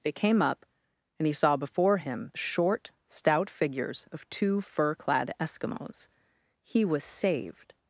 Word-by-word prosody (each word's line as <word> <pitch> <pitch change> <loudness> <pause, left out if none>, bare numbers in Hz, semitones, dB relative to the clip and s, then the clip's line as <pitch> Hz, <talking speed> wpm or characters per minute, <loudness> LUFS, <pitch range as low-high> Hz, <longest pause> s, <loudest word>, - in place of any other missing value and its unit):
They 150 - 0
came 210 +9 +4
up, - - +1 0.5
and 155 - 0
he 150 - +3
saw 145 0 +5
before 180 +8 +3
him 135 -8 -7
the - - -8
short, 180 +5 0
stout 155 +6 +2
figures 135 -4 -3
of 160 - -14
two 200 -1 +1
fur 155 -6 0
clad - - 0
Eskimos. - - -7 0.5
He 230 -3 +2
was 150 -7 0
saved. - - -3
160 Hz, 150 wpm, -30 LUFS, 150-200 Hz, 0.5 s, saw